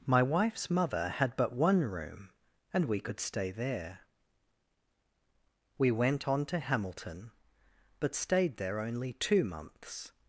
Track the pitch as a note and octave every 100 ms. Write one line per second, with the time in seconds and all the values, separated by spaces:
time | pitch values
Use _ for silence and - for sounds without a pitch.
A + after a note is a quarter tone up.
0 | - B2+ B2+ E3 A3 - - F3 E3 E2+
1 | F2 - C3 - A#2+ A#2+ E3 F#3+ B2+ F2+
2 | D#2+ E2+ G2 _ _ _ _ F#3+ C#3+ G2+
3 | - G#2 - - F#2+ G2+ C3 A2+ E2 F#2
4 | _ _ _ _ _ _ _ _ _ _
5 | _ _ _ _ _ _ _ - C3 A2+
6 | B2 C#3 - C#3 D3 F3 C#3 C3 F#2+ -
7 | F2+ E2 A2+ _ _ _ _ _ _ _
8 | C#3+ - - F#3 F3+ A2+ F#2+ G#2 A2 A#2+
9 | B2+ - - G3+ A2+ D#2+ D#2 _ - -
10 | - _